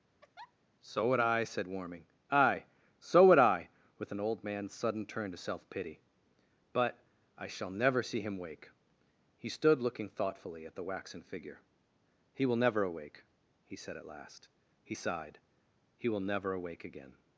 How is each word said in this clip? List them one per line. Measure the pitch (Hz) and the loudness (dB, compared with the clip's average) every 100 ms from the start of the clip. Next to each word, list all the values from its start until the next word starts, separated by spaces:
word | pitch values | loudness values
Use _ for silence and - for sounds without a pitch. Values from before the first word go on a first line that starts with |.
| _ _ - - 960 _ _ _ | _ _ -20 -18 -18 _ _ _
"So | - 113 117 | -6 0 2
would | 127 | 2
I," | 117 113 | 2 0
said | 113 - 90 | -2 -6 -6
Warming. | 95 87 85 - _ _ | -8 -8 -12 -16 _ _
"Aye! | 143 127 90 - _ _ _ | 4 4 2 -6 _ _ _
so | - 175 190 | 4 8 10
would | 160 | 10
I," | 117 90 85 _ _ _ | 8 4 -4 _ _ _
with | 101 | -8
an | 101 | -4
old | 104 107 | -4 -4
man's | 107 101 101 | -4 -4 -6
sudden | - 117 107 | -4 -4 -2
turn | 101 117 104 | -6 -6 -6
to | 87 | -6
self | - 90 _ | -8 -8 _
pity. | 98 85 76 _ _ _ _ _ _ _ | -8 -8 -12 _ _ _ _ _ _ _
"But | 123 120 - _ _ _ - | 0 0 -2 _ _ _ -14
I | 98 | -12
shall | - 95 | -8 -6
never | 98 127 127 | 0 2 2
see | 110 117 | -2 -6
him | 104 98 | -6 -8
wake." | 87 73 - _ _ _ _ _ _ _ | -10 -12 -18 _ _ _ _ _ _ _
He | 117 | -10
stood | - 156 147 | 0 2 2
looking | 120 - 104 | 0 -4 -10
thoughtfully | - 98 - 95 82 80 | -2 -4 -4 -12 -12 -12
at | - | -8
the | |
waxen | 90 92 - 90 | -6 -8 -8 -16
figure. | - 92 73 69 _ _ _ _ _ _ _ | -12 -12 -12 -18 _ _ _ _ _ _ _
"He | - 131 | -2 0
will | 120 | 4
never | 123 107 | 2 2
awake," | 95 82 73 - _ _ _ _ | 0 -4 -12 -18 _ _ _ _
he | _ 95 | _ -14
said | - 78 | -10 -12
at | |
last. | 78 76 - - - _ _ _ | -12 -16 -16 -20 -20 _ _ _
He | - | -10
sighed. | 110 104 85 76 - _ _ _ _ _ _ | -6 -4 -4 -8 -18 _ _ _ _ _ _
"He | 120 | -2
will | 104 | -2
never | 98 101 98 | -2 -2 -2
awake | 95 87 85 | -4 -6 -10
again." | 92 73 67 67 _ | -14 -14 -18 -20 _